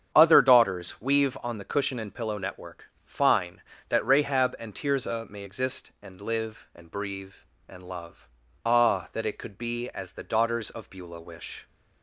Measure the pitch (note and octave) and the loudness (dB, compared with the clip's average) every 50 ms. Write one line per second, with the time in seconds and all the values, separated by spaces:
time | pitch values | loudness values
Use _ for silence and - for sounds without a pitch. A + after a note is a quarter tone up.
0 | _ _ _ C#3+ D#3+ D3 D#3+ D3 B2+ C3+ B2+ A#2+ A#2 G2 F#2 F2+ F2 - - - | _ _ _ 6 8 10 8 6 8 8 8 8 6 4 0 -4 -6 -10 -12 -8
1 | G#2+ C3+ C#3+ C#3+ C#3+ C3+ - - - A#2+ A#2 G#2+ F#2+ - - D3 - - C3+ A#2+ | -2 0 2 2 2 0 -2 -4 -6 -6 -6 -6 -8 -2 -2 -2 0 0 -4 -6
2 | A2 G2+ - - A#2 A2 G#2+ G2+ F#2+ F#2+ - - F2+ E2+ - - - _ _ _ | -6 -8 -6 -6 -4 -4 -4 -4 -4 -6 -6 -8 -14 -14 -14 -16 -20 _ _ _
3 | _ _ - - C#3+ C#3 A#2+ G2+ F2+ F2 F#2 - _ _ - - _ _ A#2+ A#2 | _ _ -2 2 4 4 4 4 2 -4 -12 -20 _ _ -20 -20 _ _ 0 0
4 | G#2 A2+ C3+ D3 C3 - C#3+ C3 C3 B2 A#2+ - A#2 A2 F#2+ - - C#3+ C#3 C3+ | 2 4 2 2 2 0 0 0 0 0 -2 -6 -10 -10 -10 -6 -2 -2 -2 -2
5 | - G2 A#2 A2+ A#2 - G#2 G2+ G2+ G2 - - C3 C3 - - - - _ _ | -2 -4 -4 -6 -6 -8 -10 -12 -12 -10 -4 -4 -4 -2 -4 -8 -14 -16 _ _
6 | - G2 F#2 F#2 G2+ A2+ A2+ A2+ A2+ A2 G#2+ - - _ _ E2+ E2 E2 - G2+ | -16 -16 -14 -10 -4 -2 -2 -2 -2 -4 -8 -14 -20 _ _ -18 -16 -8 -6 -4
7 | G2+ G2+ G2 G2 G2 F#2+ - - _ _ _ _ _ - F#2+ F#2 F#2 F2+ F#2 F2 | -4 -4 -6 -8 -10 -12 -16 -20 _ _ _ _ _ -16 -14 -12 -10 -8 -8 -8
8 | E2+ E2+ - - - _ _ _ _ _ _ _ _ A#2 A#2+ A#2+ A#2+ A2+ G2+ F#2 | -8 -10 -16 -20 -20 _ _ _ _ _ _ _ _ 2 4 6 6 4 2 0
9 | F#2 - _ A2+ G#2+ A2 G#2 - - A2 G2 _ A#2+ A#2 A#2+ A#2+ A#2+ B2 - - | -4 -6 _ -4 -4 -4 -4 -4 -12 -12 -10 _ -6 -4 -4 -4 -6 -6 -8 -8
10 | F#2+ - _ - - _ A2 A2 A2+ A2+ A#2 A#2 A2 - - A#2 G#2 _ - F#2 | -10 -8 _ -14 -8 _ 0 2 2 2 0 -4 -4 -6 -8 -10 -12 _ -12 -12
11 | F2+ E2+ E2+ E2+ E2 F2 E2 E2 - - - - - _ _ _ _ _ _ _ | -10 -8 -10 -10 -10 -12 -12 -12 -12 -12 -12 -14 -16 _ _ _ _ _ _ _